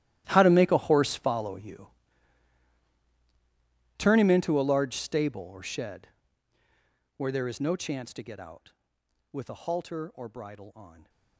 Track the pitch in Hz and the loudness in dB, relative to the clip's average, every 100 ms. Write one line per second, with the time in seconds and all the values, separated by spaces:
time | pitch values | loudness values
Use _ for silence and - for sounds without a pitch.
0 | _ _ - 190 190 175 180 156 - 147 | _ _ 2 6 8 8 6 2 4 2
1 | 139 - 135 117 107 95 104 - 95 _ | 2 -2 -4 -4 -6 -10 -14 -16 -20 _
2 | _ _ _ _ _ _ _ _ _ _ | _ _ _ _ _ _ _ _ _ _
3 | _ _ _ _ _ _ _ _ _ _ | _ _ _ _ _ _ _ _ _ _
4 | 202 220 196 180 175 147 139 139 139 - | 4 6 6 4 4 0 2 2 0 -6
5 | - 156 151 117 90 95 92 - 113 87 | -4 -2 -2 -6 -14 -14 -10 -8 -8 -12
6 | - _ _ _ _ _ _ _ _ _ | -20 _ _ _ _ _ _ _ _ _
7 | _ _ 135 135 123 117 143 180 - 139 | _ _ -4 -4 -4 -4 -4 -2 -4 -8
8 | 120 - 117 101 85 82 _ _ _ _ | -8 -14 -14 -14 -16 -18 _ _ _ _
9 | _ _ _ 139 - 113 - 175 - 160 | _ _ _ -12 -10 -10 -6 -6 -6 -10
10 | 156 - 117 120 104 104 101 110 92 82 | -10 -12 -14 -12 -14 -16 -20 -20 -20 -20
11 | 78 _ _ | _ _ _